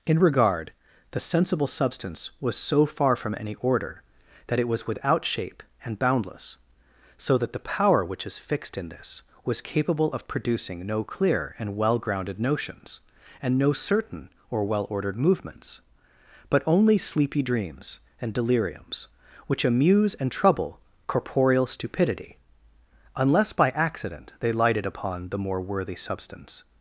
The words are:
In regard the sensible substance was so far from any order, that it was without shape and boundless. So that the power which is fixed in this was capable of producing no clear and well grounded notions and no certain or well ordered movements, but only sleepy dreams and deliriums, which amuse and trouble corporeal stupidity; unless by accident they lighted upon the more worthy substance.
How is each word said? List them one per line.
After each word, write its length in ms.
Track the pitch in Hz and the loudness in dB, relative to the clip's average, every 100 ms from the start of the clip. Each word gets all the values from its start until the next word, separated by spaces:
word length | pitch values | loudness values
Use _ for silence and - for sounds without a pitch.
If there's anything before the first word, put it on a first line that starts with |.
| - | 2
In 120 | 160 | 4
regard 540 | 175 135 110 85 80 _ _ _ _ | 6 6 4 2 -8 _ _ _ _
the 80 | 123 | -8
sensible 480 | - 160 175 160 143 | 0 0 2 0 -2
substance 640 | - 135 - 95 80 - _ | 0 -2 -2 -10 -8 -12 _
was 160 | 131 | -4
so 300 | - - 147 | -2 2 2
far 320 | 151 - 139 123 | 2 2 2 2
from 180 | 110 104 | -2 -6
any 160 | 107 | -6
order, 480 | 107 127 123 82 - _ _ _ - - | -2 0 0 -2 -12 _ _ _ -20 -4
that 100 | 120 | 0
it 100 | 120 | 0
was 180 | 113 - | -2 -2
without 380 | 104 139 170 | -2 0 0
shape 380 | - - 92 - - _ | 0 -4 -6 -10 -20 _
and 160 | 117 104 | -10 0
boundless. 600 | 127 131 - - - - _ _ _ _ _ - | 2 2 -2 -12 -16 -18 _ _ _ _ _ -6
So 220 | - 127 | 2 2
that 140 | 117 | 2
the 140 | - - | -6 -8
power 380 | - 202 135 | 0 4 4
which 220 | 87 95 98 | 2 -6 -8
is 120 | - | -10
fixed 380 | - 147 - - | -6 -6 -4 -8
in 120 | 85 | -8
this 340 | - - - _ _ | -12 -14 -14 _ _
was 200 | - 120 | -4 -4
capable 500 | - 151 151 156 156 | -2 -2 -2 0 -2
of 140 | 127 - | -2 -6
producing 580 | 123 113 113 - 90 | -4 -2 -2 -4 -8
no 180 | 95 107 | -4 -4
clear 520 | 107 - 190 104 73 - | -4 -2 0 0 -2 -8
and 180 | 104 101 | -6 0
well 220 | 107 117 | 2 2
grounded 400 | 113 98 95 95 | 0 -4 -4 -4
notions 640 | 123 147 - - - - _ _ - - | -2 -2 -4 -12 -14 -16 _ _ -20 -8
and 140 | 131 131 | -2 2
no 160 | 139 | 2
certain 560 | 143 - 214 - 80 67 _ _ | 0 0 0 -2 -12 -14 _ _
or 140 | 117 | -2
well 220 | 101 107 101 | 0 -2 -2
ordered 280 | 101 98 104 | -4 -4 0
movements, 640 | 151 190 - - - - _ _ _ _ _ - - | 2 2 -2 -12 -14 -14 _ _ _ _ _ -20 0
but 140 | 139 | 0
only 320 | - 175 214 214 | 4 4 6 4
sleepy 460 | - - 143 147 | 2 0 0 0
dreams 560 | 127 120 90 67 - - _ _ | 0 -2 -4 -10 -14 -14 _ _
and 120 | 117 | -4
deliriums, 720 | 110 117 123 92 - - - - _ - - - | -2 2 2 0 -6 -8 -6 -8 _ -20 -20 -6
which 180 | 139 | 0
amuse 500 | 131 120 156 202 214 | 2 4 6 6 4
and 160 | - 131 | 0 -4
trouble 480 | - 196 156 76 - _ _ - | 4 4 4 -2 -8 _ _ -2
corporeal 580 | 123 - 139 131 131 127 | -2 0 2 4 4 2
stupidity; 720 | - - - 165 98 - - _ _ _ _ _ _ _ - | -2 -6 0 0 0 -10 -20 _ _ _ _ _ _ _ 0
unless 340 | 135 165 214 | 4 4 2
by 200 | - 135 | 2 2
accident 640 | - 160 - 95 82 - - | 2 -2 -2 -8 -10 -16 -4
they 100 | 117 | -2
lighted 340 | 113 117 107 | 2 2 2
upon 440 | 95 - 101 90 90 | -2 -4 -6 -4 -4
the 100 | 101 | -4
more 220 | 98 92 | -2 -2
worthy 340 | 92 98 92 | -2 -4 -4
substance. 680 | 87 - 92 - - - - _ _ | -8 -6 -8 -8 -14 -14 -16 _ _